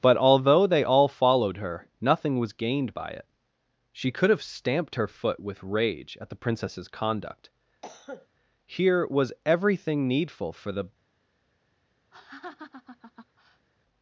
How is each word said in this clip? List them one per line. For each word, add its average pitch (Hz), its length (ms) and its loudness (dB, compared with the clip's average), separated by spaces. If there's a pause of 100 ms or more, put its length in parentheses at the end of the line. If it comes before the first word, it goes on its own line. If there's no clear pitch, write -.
But 127 160 6
although 135 500 6
they 160 160 2
all 139 240 4
followed 127 500 0
her, 90 300 -10 (140)
nothing 139 380 0
was 117 140 -4
gained 123 420 -4
by 80 160 -10
it. - 160 -14 (640)
She 131 200 -2
could 190 180 4
have 208 120 4
stamped - 540 -4
her 110 140 0
foot - 320 -2
with 95 240 -10
rage 98 580 -2
at - 80 -14
the - 60 -12
princess's 113 520 -4
conduct. - 600 -6 (1160)
Here 180 420 0
was 135 260 -2 (140)
everything 160 600 0
needful 127 460 -4
for - 180 -12
the 95 180 -6 (3250)